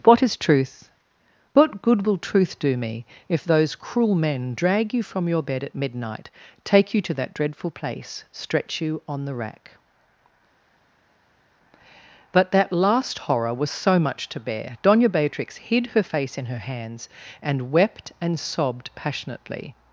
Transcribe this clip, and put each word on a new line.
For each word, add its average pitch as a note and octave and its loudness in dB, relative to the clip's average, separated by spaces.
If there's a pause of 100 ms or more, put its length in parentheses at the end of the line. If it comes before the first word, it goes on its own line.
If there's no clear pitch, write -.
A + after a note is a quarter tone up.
"What A#3 8
is A#3 0
Truth? - 0 (640)
What C#4 4
good G#3 2
will G3+ 2
Truth - 0
do C3+ 0
me A#2+ -6 (240)
if E3 0
those D#3 2
cruel A3+ 0
men C3+ -2
drag G#3 0
you A#3+ 0
from F3 -4
your E3 0
bed C3+ -4
at - -12
midnight, A#2+ -6 (320)
take G3+ 4
you G#3+ 4
to - -4
that C3 -6
dreadful D3+ -4
place, - -10
stretch - -4
you D#3 -4
on C#3 -6
the C#3 -6
rack?" - -10 (2500)
But F#3 4
that G3 2
last G3 0 (100)
horror A#2 0
was C#3 -4
so F#3 2
much D3 -2
to C#3 -10
bear; A2+ -8
Doña A3 6
Beatrix D3 -2
hid A#3+ -2
her A3 4
face C#3 -4
in C3+ -6
her A#2+ -6
hands, A#2 -10 (320)
and C3 -2
wept F3 2 (100)
and E3+ -2
sobbed B2+ -4
passionately. - -8 (160)